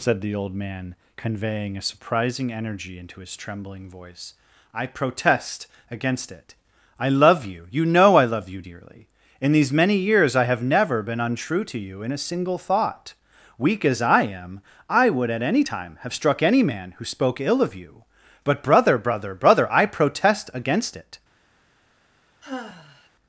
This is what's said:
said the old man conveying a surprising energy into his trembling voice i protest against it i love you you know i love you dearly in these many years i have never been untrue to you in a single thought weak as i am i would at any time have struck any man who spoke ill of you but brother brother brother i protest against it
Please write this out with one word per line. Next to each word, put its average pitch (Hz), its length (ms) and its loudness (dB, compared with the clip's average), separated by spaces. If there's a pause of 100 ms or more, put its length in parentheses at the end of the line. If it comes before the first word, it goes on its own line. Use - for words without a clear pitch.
said 107 200 0
the 104 140 -4
old 98 200 -6
man 95 400 -10 (200)
conveying 107 600 -4
a 98 60 -10
surprising 120 720 -4
energy 101 460 -8
into 90 220 -18
his 90 160 -16
trembling 98 540 -12
voice 90 440 -20 (380)
i 120 140 -6
protest - 800 -2 (240)
against 123 420 -4
it - 220 -20 (440)
i 131 120 -2
love 143 340 6
you 87 260 -12
you 139 140 -2
know 175 320 6
i 139 80 8
love 110 240 -4
you 95 140 -10
dearly 90 500 -18 (320)
in 139 100 2
these 147 220 4
many 180 240 2
years 185 380 2
i 127 80 4
have 120 180 0
never 143 400 0
been 117 180 -6
untrue 120 460 -4
to - 140 -10
you 98 240 -10
in 120 80 -6
a 143 60 -6
single 175 420 -6
thought - 560 -4 (420)
weak 190 280 0
as 123 160 2
i 156 220 4
am 95 380 -10 (260)
i 240 220 4
would 123 220 0
at 113 120 -2
any 202 200 2
time 90 400 -6
have - 120 -8
struck - 300 0
any 240 200 4
man 98 340 -4
who 117 80 -12
spoke 127 340 -2
ill 196 220 0
of 175 120 0
you 87 300 -18 (400)
but 139 200 0
brother 165 340 6
brother 104 360 -4
brother 113 380 4
i 147 140 4
protest 196 680 0
against 131 440 -4
it - 220 -20 (2000)